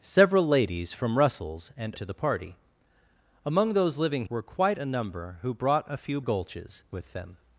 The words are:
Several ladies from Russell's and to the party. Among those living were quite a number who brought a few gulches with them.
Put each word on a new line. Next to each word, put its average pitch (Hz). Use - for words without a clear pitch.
Several 190
ladies 95
from 117
Russell's 82
and 110
to 101
the 92
party. 90
Among 202
those 175
living 143
were 117
quite 190
a 143
number 90
who 127
brought 139
a 143
few 143
gulches 92
with 92
them. 90